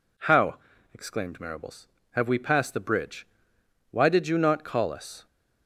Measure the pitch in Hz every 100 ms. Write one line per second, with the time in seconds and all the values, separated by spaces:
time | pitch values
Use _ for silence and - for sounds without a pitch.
0 | _ _ - 151 92 - _ _ _ -
1 | - 110 90 - 85 78 - - - _
2 | _ - 120 123 135 151 135 - 98 104
3 | 71 - - _ _ _ _ _ _ 107
4 | 151 175 151 165 156 156 - 123 95 71
5 | - - _ _ _ _